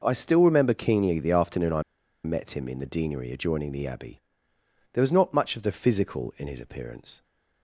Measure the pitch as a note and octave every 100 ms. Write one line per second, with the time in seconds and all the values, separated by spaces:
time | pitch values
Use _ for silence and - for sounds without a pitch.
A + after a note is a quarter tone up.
0 | - B2+ - E3 F3 D3 C3 A2+ - G#2+
1 | F#2+ E2 D2 F2 E2+ F2+ E2+ D#2+ D2+ _
2 | _ _ D#2+ E2 - D2 B1+ C2 C2+ E2
3 | D#2+ C#2+ B1 C2 E2+ D#2 D2 C#2 C#2 A#1+
4 | A#1 - _ _ _ _ _ _ _ -
5 | C3 F3+ F3+ C#3 - A#2 G#2+ - B2+ G2+
6 | F#2+ - A#1 - C#2+ B1+ A#1+ - A#1 A#1
7 | - - _ _ _ _